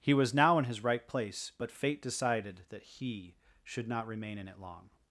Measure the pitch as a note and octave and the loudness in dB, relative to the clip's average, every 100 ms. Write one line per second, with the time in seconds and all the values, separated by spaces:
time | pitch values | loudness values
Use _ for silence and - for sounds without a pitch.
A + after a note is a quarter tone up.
0 | - C#3 B2+ C#3+ D#3 E3 B2 A2 A#2+ A#2+ | 4 4 4 6 6 6 2 0 0 0
1 | - C3+ G#2 - - - A#2+ - C#3+ D3 | -2 -4 -4 -6 -12 -8 -8 -2 -2 -2
2 | B2+ - B2+ A2+ G2+ F#2 F#2 G#2 - - | -6 -2 0 0 -2 -14 -16 -16 -16 -10
3 | C3 G#2+ F2 _ _ _ - - A#2 A#2 | -8 -8 -12 _ _ _ -10 -8 -4 -4
4 | A2+ A2 G#2+ G2+ F#2+ F#2 F#2 F2 G2+ _ | -4 -8 -8 -8 -10 -12 -14 -14 -18 _
5 | _ | _